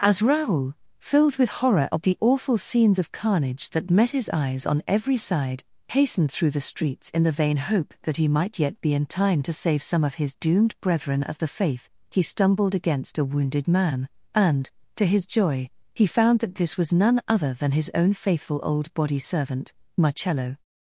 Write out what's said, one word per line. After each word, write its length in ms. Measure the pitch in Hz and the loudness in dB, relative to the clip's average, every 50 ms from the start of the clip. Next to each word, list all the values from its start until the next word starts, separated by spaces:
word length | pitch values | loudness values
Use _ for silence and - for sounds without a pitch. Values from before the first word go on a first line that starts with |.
| - | 4
As 200 | 208 196 - | 2 2 2
Raoul, 520 | 208 247 294 311 311 262 180 139 131 131 147 _ - - - | 2 2 2 2 0 0 -2 -2 -2 -4 -8 _ -20 -20 -20
filled 380 | _ - - - 294 302 302 - | _ -8 0 2 4 4 4 4
with 140 | - 262 | 2 0
horror 400 | 214 - - 247 262 214 160 135 - | 0 0 -2 0 2 2 2 2 0
at 100 | - 165 - | -2 -2 0
the 120 | 190 185 _ | 0 0 _
awful 360 | - 240 269 262 - - 247 | 2 2 2 0 0 -2 -2
scenes 440 | 202 - - - 240 226 214 196 190 | 0 -2 0 2 4 4 4 4 2
of 140 | 175 - | -2 -4
carnage 580 | - - - 220 202 165 143 131 127 - - - | -8 -6 -2 0 0 0 0 -2 -4 -6 -8 -4
that 200 | - 160 - 175 | -4 -4 0 2
met 200 | 175 196 233 240 | 2 2 2 2
his 180 | - 277 214 - | 0 -4 -2 -2
eyes 380 | - 156 143 131 131 131 - | -2 -2 -2 -2 -4 -4 -2
on 160 | 160 151 147 - | 0 -2 -2 0
every 300 | - 190 220 214 262 269 | 0 -2 -2 0 -2 -2
side, 480 | 226 - - 185 151 135 131 131 127 - _ - - _ - | -2 -2 -2 -2 -2 -2 -4 -6 -8 -10 _ -20 -20 _ -2
hastened 420 | - 269 285 254 - - 156 139 | 0 2 2 2 2 0 0 0
through 200 | - - 170 151 | 0 0 0 0
the 160 | 143 147 - | 0 0 -4
streets 420 | - - - 165 147 127 _ - - | -4 -4 -4 -4 -4 -4 _ -10 -4
in 120 | - 165 165 | 0 2 2
the 160 | 165 147 - | 2 2 0
vain 160 | 151 147 147 | 0 0 0
hope 380 | 139 135 151 220 190 151 _ - _ | -2 -2 0 -2 -2 -2 _ -10 _
that 160 | - 160 151 - | -6 -4 -2 0
he 100 | 160 147 | 0 2
might 300 | 147 147 170 214 - - | 2 0 0 -2 -2 -2
yet 240 | 151 143 - _ | -2 -2 -2 _
be 100 | - 151 | -2 0
in 140 | 147 143 147 | 0 0 -2
time 360 | - - 185 196 202 180 147 139 | -4 -2 0 0 2 2 0 0
to 100 | - 160 | -2 -4
save 280 | - - 175 151 143 | -2 0 0 0 0
some 220 | - - - 165 151 | -2 0 0 0 0
of 120 | 139 - | 0 0
his 180 | - 151 139 - | -2 -4 -4 -4
doomed 440 | _ - 160 165 202 220 220 - _ | _ 0 0 2 2 2 0 -2 _
brethren 420 | - 185 170 156 - 139 139 139 143 | -2 -2 0 0 0 -2 -2 -2 -2
of 140 | - 165 - | -4 -4 -4
the 100 | 165 147 | -6 -6
faith, 400 | - - 202 160 127 123 _ _ _ - - _ | -2 -2 -2 -2 -2 -4 _ _ _ -20 -20 _
he 120 | - 190 | 0 0
stumbled 520 | 165 - - - 196 190 196 180 202 196 180 | 0 0 0 2 2 2 2 2 0 0 0
against 440 | 185 - 170 147 131 127 - - - | -2 0 0 -2 -2 -4 -4 -4 -2
a 60 | 143 | -2
wounded 440 | 135 139 143 139 135 135 147 143 - | 0 0 -2 -2 0 -2 -2 0 2
man, 420 | 175 185 190 165 135 127 131 - _ - - _ - | 0 2 2 0 -2 -4 -6 -8 _ -20 -20 _ 0
and, 360 | 214 202 170 143 135 131 - _ - - _ _ | 2 2 2 2 0 -2 -6 _ -20 -20 _ _
to 100 | - 214 | -2 0
his 200 | 170 196 202 175 | 2 2 0 -2
joy, 440 | - - 226 202 160 139 131 127 - - - - - _ | 0 0 0 0 0 0 -2 -4 -8 -12 -20 -20 -20 _
he 120 | - 220 | 0 0
found 340 | 175 - 233 226 233 240 226 | 2 4 2 2 4 2 2
that 160 | - 190 180 | 0 -4 -2
this 200 | - 180 165 - | -2 -2 -2 0
was 160 | - 170 - | -2 0 2
none 300 | 175 175 196 226 247 247 - | 2 2 4 2 2 0 0
other 280 | - 226 202 156 135 127 | 0 0 0 0 -2 -2
than 180 | - 147 143 | -2 -2 0
his 180 | 139 156 151 - - | 0 0 -2 -2 0
own 180 | 170 170 190 | 0 2 2
faithful 480 | 202 - - 202 175 151 - - 147 147 - | 0 0 0 -2 -2 -2 -2 -4 -6 -4 -2
old 300 | 160 151 147 151 - _ | -2 -2 -2 -4 -4 _
body 240 | - 151 147 147 139 | -4 -2 -2 -2 -2
servant, 540 | - - - 160 139 - 131 131 - - _ - - - _ | -2 -2 -2 -2 -2 -2 -4 -8 -8 -10 _ -20 -20 -6 _
Marcello. 640 | - 160 147 143 - - 185 156 135 127 123 131 - _ _ _ _ | 0 0 0 0 -2 -4 -2 -2 -2 -2 -4 -6 -10 _ _ _ _